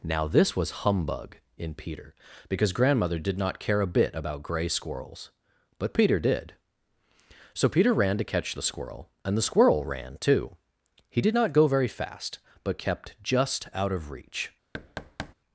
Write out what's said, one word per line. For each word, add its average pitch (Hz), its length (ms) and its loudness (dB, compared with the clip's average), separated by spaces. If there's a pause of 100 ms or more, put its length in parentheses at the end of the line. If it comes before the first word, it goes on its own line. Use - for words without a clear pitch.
"Now, 78 240 0
this 135 280 4
was - 260 -4
humbug 71 560 -2 (200)
in 80 180 -8
Peter, - 400 -12 (340)
because 95 240 2
grandmother 104 460 2
did 90 180 -2
not 95 220 -2
care 104 220 0
a 92 120 -2
bit 87 220 2
about 76 280 -4
gray 82 240 -2
squirrels. - 640 -6 (480)
But - 160 -4
Peter 160 260 4
did. 107 340 -2 (1000)
"So - 160 2
Peter 202 240 4
ran 104 240 4
to 107 60 -2
catch - 320 -2
the - 80 -6
squirrel, - 480 -6 (120)
and 101 140 0
the 110 100 0
squirrel 175 380 4
ran, 67 320 -8
too. 98 400 0 (500)
He - 140 0
did 214 160 2
not 226 180 2
go 151 140 6
very 135 220 2
fast, - 500 -8 (240)
but 95 160 -2
kept - 460 -6
just - 500 -2
out 95 180 -2
of 78 200 -6
reach. - 400 -12 (1040)